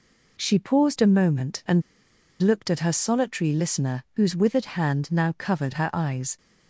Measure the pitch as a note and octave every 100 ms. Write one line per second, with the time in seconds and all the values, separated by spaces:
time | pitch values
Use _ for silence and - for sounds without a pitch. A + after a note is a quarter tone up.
0 | _ _ _ - - G3 - C#4 D4 -
1 | G#3 F#3+ F3+ C#3 B2+ - - F3 - _
2 | _ _ _ _ F#3+ A3 - E3 E3+ D#3+
3 | - A#3+ A#3+ - D#3+ D3+ E3+ - C3+ B2+
4 | _ - G3+ F3 G#3+ C4 - - D3+ C#3+
5 | D3 E3+ E3 - - F3+ C#3 C#3+ D#3+ E3+
6 | D3+ C3 B2+ - _ _